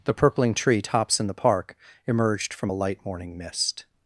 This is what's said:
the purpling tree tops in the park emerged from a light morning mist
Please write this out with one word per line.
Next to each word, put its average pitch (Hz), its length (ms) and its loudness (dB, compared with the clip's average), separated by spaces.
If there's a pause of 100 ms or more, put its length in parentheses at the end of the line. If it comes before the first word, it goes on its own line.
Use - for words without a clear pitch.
the 127 100 0
purpling 127 400 4
tree 110 260 2
tops - 400 0
in 107 80 -2
the 92 60 -4
park 101 420 0 (300)
emerged 113 480 0
from 101 180 -4
a 95 40 -2
light 95 300 -4
morning 90 340 -8
mist - 500 -6 (180)